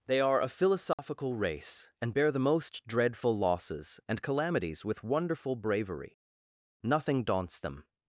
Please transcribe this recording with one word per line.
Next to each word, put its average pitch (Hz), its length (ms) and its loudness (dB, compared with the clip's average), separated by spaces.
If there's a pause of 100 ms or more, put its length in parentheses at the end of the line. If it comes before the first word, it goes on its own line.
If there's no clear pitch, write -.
They 131 120 4
are 135 220 4
a 127 80 0
philosophical 156 840 0
race 87 560 -2 (100)
and 117 140 -2
bear 147 180 4
the 131 140 2
most 156 420 0
dreadful 117 480 2
losses 90 720 0
and 113 140 -2
calamities 139 640 -2
with 107 200 -4
wonderful 143 520 0
bravery. 101 640 -2 (640)
Nothing 139 420 0
daunts 95 360 0
them. 71 260 -10 (220)